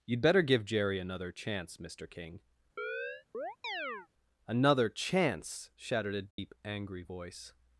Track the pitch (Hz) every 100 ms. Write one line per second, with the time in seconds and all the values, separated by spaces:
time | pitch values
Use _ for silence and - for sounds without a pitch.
0 | - 120 151 190 147 127 104 107 101 98
1 | 92 92 90 - - 101 87 - 85 -
2 | 87 - 82 90 _ _ _ - - -
3 | - - _ - 320 932 453 381 285 523
4 | - _ _ _ - 117 139 135 110 -
5 | - 185 160 82 - - - _ - 117
6 | 101 101 98 - 95 - 104 104 98 90
7 | 87 90 87 - - _ _